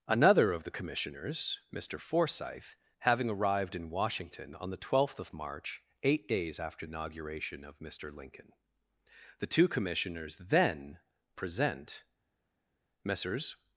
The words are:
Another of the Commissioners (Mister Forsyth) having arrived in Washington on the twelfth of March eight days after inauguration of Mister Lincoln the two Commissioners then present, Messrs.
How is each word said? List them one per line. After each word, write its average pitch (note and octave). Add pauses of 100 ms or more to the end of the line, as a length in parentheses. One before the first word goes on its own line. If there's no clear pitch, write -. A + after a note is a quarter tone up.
Another B2
of E2
the -
Commissioners D#2+ (120)
(Mister -
Forsyth) - (260)
having A#2+
arrived G2
in E2
Washington E2+
on F#2+
the F#2+
twelfth -
of F#2
March D2+ (180)
eight D3+
days F2
after E2
inauguration D#2
of D2
Mister D2+
Lincoln C#2+ (840)
the G#2
two E3+
Commissioners E2+
then F2+ (360)
present, F2 (1000)
Messrs. G2+ (220)